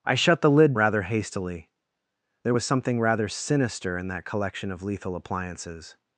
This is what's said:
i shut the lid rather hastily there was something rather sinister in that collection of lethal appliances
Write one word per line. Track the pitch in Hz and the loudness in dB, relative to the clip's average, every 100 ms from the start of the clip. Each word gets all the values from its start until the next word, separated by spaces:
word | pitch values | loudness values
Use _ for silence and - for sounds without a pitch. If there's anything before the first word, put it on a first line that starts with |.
i | - | 0
shut | 127 - 165 | 2 4 4
the | 156 | 6
lid | 143 156 | 6 6
rather | 117 107 104 | 6 2 2
hastily | 90 113 101 101 90 87 - _ _ _ _ _ _ _ | 0 -2 -2 -6 -6 -8 -14 _ _ _ _ _ _ _
there | 117 | -2
was | 120 | -2
something | - 131 123 120 | 0 0 0 0
rather | 113 110 104 | 2 2 -2
sinister | - - 147 123 - 95 90 | -6 -2 0 0 -4 -6 -6
in | 92 | -6
that | 90 | -10
collection | - 107 98 - 101 | -6 -4 -4 -6 -8
of | 90 | -6
lethal | 98 98 98 | -6 -6 -6
appliances | 87 - 92 90 85 87 82 80 _ _ | -8 -6 -6 -6 -12 -14 -14 -18 _ _